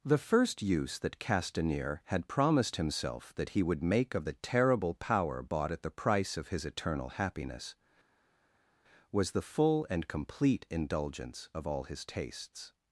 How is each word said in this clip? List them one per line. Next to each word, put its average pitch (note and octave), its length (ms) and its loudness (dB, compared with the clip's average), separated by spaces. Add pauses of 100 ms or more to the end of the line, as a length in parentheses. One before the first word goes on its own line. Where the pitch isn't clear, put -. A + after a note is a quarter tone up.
The C#3+ 140 4
first A#3 460 2
use E2 340 2
that - 220 -4
Castanier D#2 840 0
had F2+ 220 -2
promised C#3+ 500 2
himself C#2+ 580 -4
that D2 140 -4
he G#2 120 2
would E2 220 2
make G#2 320 2
of D#2+ 100 -2
the D2 80 -4
terrible B2 640 2
power E2 480 0
bought D2+ 320 -2
at E2 100 -8
the D#2+ 80 -4
price G2+ 460 0
of D#2+ 100 -8
his E2 160 -4
eternal D2 460 -4
happiness, C2+ 680 -6 (1400)
was G2+ 180 2
the - 160 -2
full D#3 420 4
and E2+ 200 -2
complete A2+ 600 0
indulgence D2 840 -4
of D#2 140 -6
all C#2 160 -2
his C#2 200 -10
tastes. - 680 -10 (180)